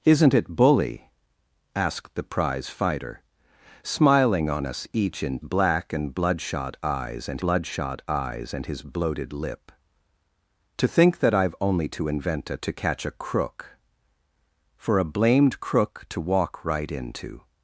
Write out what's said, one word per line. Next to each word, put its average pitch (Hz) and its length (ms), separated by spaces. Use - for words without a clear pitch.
"Isn't 156 280
it 123 140
bully?" 85 640
asked 90 400
the 90 80
prize 67 460
fighter, 67 520
smiling 131 680
on 73 160
us 64 280
each 101 300
in 67 160
black 85 520
and 76 220
bloodshot 85 680
eyes 62 460
and 67 140
bloodshot 80 680
eyes 62 460
and 67 140
his 71 160
bloated 73 500
lip. 73 400
"To 127 100
think 175 320
that 117 140
I've 92 280
only 92 280
to 78 180
invent 76 420
a 71 100
to - 120
catch - 320
a 76 60
crook, - 680
for 104 220
a 90 60
blamed 120 560
crook - 500
to - 100
walk 90 440
right 76 260
into! 58 540